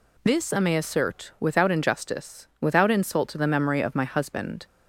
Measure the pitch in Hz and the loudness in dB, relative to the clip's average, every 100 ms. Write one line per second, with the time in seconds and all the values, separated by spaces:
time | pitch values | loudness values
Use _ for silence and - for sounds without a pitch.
0 | _ _ 208 311 - - 185 160 - 156 | _ _ 0 0 0 0 2 0 0 0
1 | 113 - - _ 160 170 185 165 - - | 0 -2 -18 _ 0 4 4 2 0 -2
2 | - - - - - _ 156 165 208 214 | -4 -8 -8 -20 -20 _ 2 4 4 2
3 | 185 160 - 156 151 147 143 143 120 139 | 0 -2 -2 -2 0 2 0 0 0 -2
4 | 131 151 143 - 107 113 - _ | -2 -2 -4 -6 -8 -10 -16 _